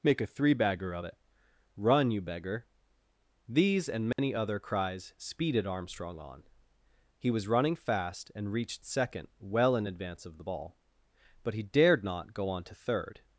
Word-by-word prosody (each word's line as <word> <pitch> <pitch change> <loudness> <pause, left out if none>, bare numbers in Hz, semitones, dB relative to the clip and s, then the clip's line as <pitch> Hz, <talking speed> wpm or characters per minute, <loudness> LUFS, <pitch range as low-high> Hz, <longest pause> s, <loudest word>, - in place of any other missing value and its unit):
"Make 145 -6 +5
a - - +1
three 145 +7 +4
bagger 95 -7 +1
of 85 0 -6
it!" 85 - -11 0.6
"Run, 120 +5 +5
you 105 -2 -1
beggar!" 95 +6 -6 0.8
These 185 +8 +4
and 115 0 -2
many 135 +2 0
other 110 -2 -1
cries 95 -3 -3
speeded 150 -11 -1
Armstrong 90 -2 -7
on. 70 -5 -15 0.8
He 125 - +1
was 110 -4 -1
running 125 +9 +4
fast 90 - -3
and 105 -1 -6
reached 115 0 -4
second - - -2
well 115 +6 +4
in 105 -3 0
advance 90 -2 -8
of 80 -3 -15
the - - -16
ball. - - -8 0.7
But 115 - -3
he 110 +1 -4
dared 150 - +7
not 95 +2 -6
go 100 -3 -3
on 90 -2 -3
to - - -16
third. - - -4
105 Hz, 170 wpm, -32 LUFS, 95-125 Hz, 0.8 s, dared